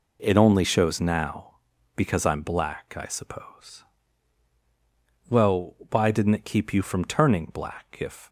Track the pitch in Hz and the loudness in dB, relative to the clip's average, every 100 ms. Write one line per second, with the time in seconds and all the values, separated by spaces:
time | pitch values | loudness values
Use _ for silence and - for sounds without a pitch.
0 | _ _ 110 98 107 98 85 - 85 - | _ _ 2 6 6 4 2 2 0 0
1 | 85 82 76 - - _ _ _ _ - | -2 -2 -4 -10 -18 _ _ _ _ -6
2 | - 87 85 76 78 87 78 73 _ - | -4 0 -2 -2 -4 -4 -4 -8 _ -14
3 | - - - - - - - - _ _ | -12 -12 -12 -16 -18 -20 -20 -20 _ _
4 | _ _ _ _ _ _ _ _ _ _ | _ _ _ _ _ _ _ _ _ _
5 | _ _ _ 120 104 92 87 _ - 113 | _ _ _ 2 4 2 -4 _ -4 0
6 | 110 107 104 104 - 110 - 101 - 92 | 2 2 2 0 0 -2 0 -2 -2 -4
7 | 87 - 156 90 78 - - - _ - | -2 2 2 2 -2 -10 -10 -12 _ -12
8 | - - - | -10 -10 -20